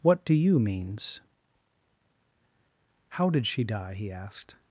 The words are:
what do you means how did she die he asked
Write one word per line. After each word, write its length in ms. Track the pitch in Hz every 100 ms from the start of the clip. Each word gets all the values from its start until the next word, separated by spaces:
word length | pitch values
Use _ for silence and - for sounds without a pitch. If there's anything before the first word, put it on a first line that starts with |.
what 240 | 165 180
do 80 | -
you 260 | 156 180 165
means 600 | 107 95 92 104 - - _ _ _ _ _ _ _ _ _ _ _ _ _ _ _ _ _ _ _
how 200 | - 185
did 160 | 156
she 180 | 117 -
die 300 | 110 104 92
he 180 | 95 104
asked 440 | 92 98 - - - _